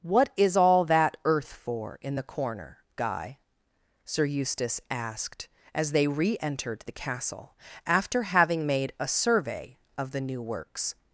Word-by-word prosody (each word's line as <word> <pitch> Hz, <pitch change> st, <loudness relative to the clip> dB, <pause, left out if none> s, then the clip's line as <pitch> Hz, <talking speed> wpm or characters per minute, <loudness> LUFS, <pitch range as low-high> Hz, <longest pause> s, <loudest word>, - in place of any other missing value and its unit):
"What 235 Hz, +10 st, +4 dB
is 200 Hz, -1 st, +4 dB
all 180 Hz, 0 st, +8 dB
that 160 Hz, -1 st, +4 dB
earth 155 Hz, -2 st, +1 dB
for 115 Hz, -3 st, -7 dB
in 140 Hz, 0 st, -5 dB
the 135 Hz, -, -3 dB
corner, 120 Hz, -8 st, -7 dB
Guy?" -, -, -4 dB, 0.7 s
Sir 155 Hz, -, +1 dB
Eustace 135 Hz, -4 st, -1 dB
asked 115 Hz, -2 st, -6 dB, 0.2 s
as 155 Hz, -1 st, -1 dB
they 145 Hz, -2 st, +4 dB
re 165 Hz, +10 st, 0 dB
entered 135 Hz, -7 st, -5 dB
the -, -, -12 dB
castle -, -, -5 dB, 0.3 s
after 190 Hz, +8 st, +3 dB
having 170 Hz, -6 st, +4 dB
made 135 Hz, -2 st, 0 dB
a -, -, -3 dB
survey 225 Hz, -, +1 dB, 0.2 s
of 135 Hz, -1 st, -5 dB
the 140 Hz, -, -3 dB
new 130 Hz, -2 st, -5 dB
works. 115 Hz, -1 st, -5 dB
145 Hz, 150 wpm, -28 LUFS, 130-175 Hz, 0.7 s, all